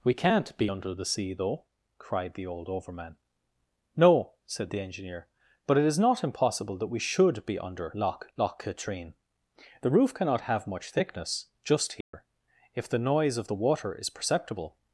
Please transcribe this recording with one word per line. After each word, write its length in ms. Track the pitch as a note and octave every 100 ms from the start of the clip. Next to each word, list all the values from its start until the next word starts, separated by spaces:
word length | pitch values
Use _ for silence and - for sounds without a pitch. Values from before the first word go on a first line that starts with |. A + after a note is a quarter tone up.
"We 100 | B2+
can't 420 | B2 F3+ A3 - -
be 140 | G#2
under 260 | F#2+ F#2+
the 100 | F#2
sea 280 | F#2+ - F#2+
though!" 320 | F#2 F#2+ D3 _ _ _ _
cried 380 | - G2 F2+
the 120 | - F#2
old 220 | F2 F2
overman. 480 | F#2+ - F2 E2 D#2 _ _ _ _ _ _ _ -
"No," 380 | F3 D#3 G2 _ -
said 240 | - F#2+
the 80 | G2+
engineer, 480 | F#2 F#2 F#2+ F2 - _ _ _ -
"but 100 | C#3+
it 80 |
is 140 | D3+ D3+
not 240 | A#3 A#3+
impossible 540 | D3+ - B2 - G#2 F#2+
that 160 | G#2
we 80 | A#2
should 440 | - - F#3 A2
be 140 | - G2+
under 320 | F#2 F#2 E2
Loch 380 | G2+ G#2+ - - -
Loch 260 | G#2 -
Katrine." 520 | G#2+ - - F#2+ E2+ - _ _ _ _ - -
"The 100 | B2+
roof 220 | E3 C4+
cannot 300 | - E3+ B2
have 240 | - A2 -
much 240 | F#2 -
thickness 560 | - - F#2 E2+ - - _
just 300 | - D3+ -
here, 320 | - - - _ _ _ _ _
if 160 | - -
the 80 | A#2+
noise 400 | B2 D3+ D3+ A#2
of 100 | G2+
the 80 |
water 400 | G2+ A#2+ D3+ G#2
is 140 | - -
perceptible." 680 | - - - - G2+ D#2+ _ _